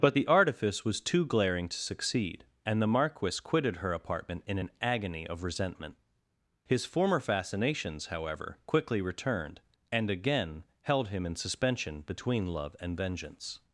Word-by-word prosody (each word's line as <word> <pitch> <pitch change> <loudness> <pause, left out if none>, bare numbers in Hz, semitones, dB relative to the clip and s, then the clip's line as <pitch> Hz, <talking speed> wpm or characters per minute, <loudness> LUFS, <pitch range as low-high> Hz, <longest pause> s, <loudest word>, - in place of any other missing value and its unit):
But 140 -1 +8
the 140 - +3
artifice 115 - +5
was 105 -2 +1
too 175 -1 +3
glaring 95 -8 +2
to 85 - -3
succeed; - - -1 0.2
and 110 0 +2
the 110 +1 +4
marquis 145 +5 +2
quitted 150 - +1
her 90 -2 -1
apartment 85 0 -5
in 100 -2 -2
an 90 -2 -3
agony 100 -9 0
of 85 +2 -7
resentment. 90 +1 -4 0.7
His 125 -1 +2
former 180 -1 +3
fascinations, 100 - -1
however, 80 -2 -6
quickly 125 -9 +2
returned, 90 -1 -3 0.3
and 110 -3 +2
again 95 - 0 0.2
held 135 -5 +2
him 95 -2 -4
in 85 0 -5
suspension 95 -5 -1
between 115 +7 -2
love 80 -3 -5
and 90 -1 -5
vengeance. 90 -5 -5
100 Hz, 155 wpm, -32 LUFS, 85-125 Hz, 0.7 s, But